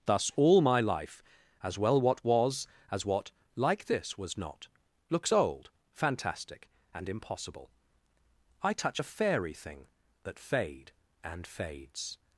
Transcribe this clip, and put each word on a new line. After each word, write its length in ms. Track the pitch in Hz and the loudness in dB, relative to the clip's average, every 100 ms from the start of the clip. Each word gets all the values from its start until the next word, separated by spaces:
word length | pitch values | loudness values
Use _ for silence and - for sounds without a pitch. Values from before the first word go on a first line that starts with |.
Thus, 260 | - 101 - | 2 0 0
all 260 | - 151 190 | 4 6 8
my 200 | 139 123 | 8 4
life, 400 | 107 82 76 - - - _ _ | 2 -2 -4 -14 -20 -20 _ _
As 140 | 95 98 | -6 0
well 240 | 107 139 | 4 6
what 220 | 127 127 | 4 2
was, 440 | 117 117 127 135 - - - | 4 4 4 -2 -10 -18 -6
as 160 | 101 | -4
what, 260 | 101 98 - _ _ | 0 -2 -2 _ _
like 300 | - 139 202 | -2 0 0
this, 320 | - 117 - - | -2 -4 -4 -10
was 200 | 92 - | -8 -6
not, 300 | 80 - - _ _ _ _ | -8 -10 -20 _ _ _ _
Looks 220 | 170 - | -4 2
old, 380 | 214 110 69 - _ _ | 2 2 -2 -14 _ _
fantastic 800 | - 151 131 92 - - - - _ _ | -2 -2 0 -4 -6 -12 -16 -20 _ _
and 160 | 85 85 | -10 -6
impossible: 600 | 107 - 101 - - 67 _ _ _ _ _ _ _ _ _ | -8 -8 -10 -10 -14 -20 _ _ _ _ _ _ _ _ _
I 100 | 190 | -2
touch 280 | 214 143 - | 0 -4 -4
a 40 | |
fairy 500 | - - 214 143 85 | -8 -2 0 0 -2
thing 340 | 76 78 71 - _ _ _ | -8 -14 -16 -20 _ _ _
that 160 | 95 - | -14 -14
fade 540 | - 135 82 67 - _ _ _ | -4 -2 -2 -10 -20 _ _ _
and 240 | 82 85 85 | -12 -12 -12
fades. 720 | - 87 71 67 - - - _ | -8 -8 -8 -14 -14 -14 -14 _